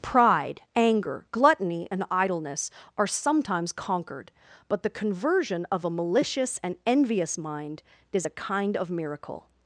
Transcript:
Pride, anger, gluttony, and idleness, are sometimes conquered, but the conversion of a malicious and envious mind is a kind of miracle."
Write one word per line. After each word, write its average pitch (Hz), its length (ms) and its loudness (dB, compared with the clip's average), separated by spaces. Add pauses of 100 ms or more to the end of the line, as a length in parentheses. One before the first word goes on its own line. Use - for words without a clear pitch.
Pride, 175 600 2 (140)
anger, 220 560 2
gluttony, 196 600 2
and 190 180 -2
idleness, 175 600 -2 (260)
are 202 100 2
sometimes 202 640 0
conquered, - 580 -4 (380)
but 190 140 0
the 214 60 -2
conversion 208 840 0
of 180 140 -2
a 170 60 0
malicious 180 720 0
and 180 140 -4 (100)
envious 226 500 2
mind 151 460 -8 (300)
is 185 120 0
a 151 60 -4
kind 196 480 -2
of 170 120 -2
miracle." 160 580 -6 (180)